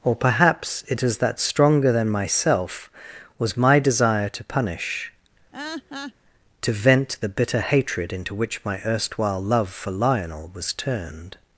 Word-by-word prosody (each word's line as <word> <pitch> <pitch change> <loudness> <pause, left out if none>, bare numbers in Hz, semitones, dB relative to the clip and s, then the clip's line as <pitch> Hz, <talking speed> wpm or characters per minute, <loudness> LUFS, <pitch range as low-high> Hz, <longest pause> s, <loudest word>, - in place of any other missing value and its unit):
Or - - +2
perhaps - - +3
it - - -3
is 120 -5 0
that 125 -1 -1
stronger 145 -3 +4
than 115 -2 +1
myself 100 -2 0 0.5
was 115 -1 -3
my 130 +4 +6
desire 115 -6 +2
to - - -10
punish, - - -4 1.5
to 120 - 0
vent 130 +5 +3
the 110 - -3
bitter 120 +4 -1
hatred 125 -9 0
into 95 +2 -7
which 115 +2 -4
my 100 -2 -5
erstwhile 105 -3 -2
love 110 -1 0
for 95 0 -8
Lionel 95 -8 -2
was - - -4
turned." 90 - -7
110 Hz, 140 wpm, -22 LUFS, 100-125 Hz, 1.5 s, my